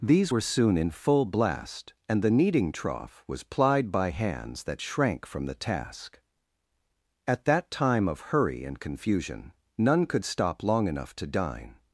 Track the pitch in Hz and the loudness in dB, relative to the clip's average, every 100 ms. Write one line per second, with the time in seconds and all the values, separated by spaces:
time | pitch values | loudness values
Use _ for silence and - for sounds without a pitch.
0 | 107 175 196 120 - - 113 87 82 - | 6 4 6 0 0 2 4 4 2 0
1 | - 143 113 104 110 64 - - - _ | 2 2 2 0 0 0 -8 -14 -16 _
2 | - 110 107 117 190 160 85 - - 62 | -2 2 4 4 4 2 0 -2 -6 -6
3 | 57 - - 67 - - 135 139 117 92 | -10 -16 -10 -10 -8 2 4 4 0 0
4 | 92 82 107 67 57 64 - 71 - - | 0 -2 -4 -4 -8 -10 -8 -8 -6 0
5 | 135 78 - 73 69 67 - 95 60 - | 0 0 -8 -6 -6 -6 -4 -4 -6 -14
6 | - - _ _ _ _ _ _ _ _ | -18 -20 _ _ _ _ _ _ _ _
7 | _ _ - 123 - 160 - - 135 120 | _ _ -4 0 2 0 0 -2 2 2
8 | 95 76 - 151 98 62 67 69 - 69 | 0 -2 -2 0 0 -4 -10 -8 -8 -6
9 | 110 98 76 57 - _ _ - 117 165 | 0 0 -2 -10 -14 _ _ 0 4 4
10 | 170 117 - - 92 82 101 110 101 73 | 2 -2 -2 -2 -2 0 0 0 0 -2
11 | 65 - 73 98 85 58 58 - _ | -8 -10 -4 -2 -2 -6 -14 -20 _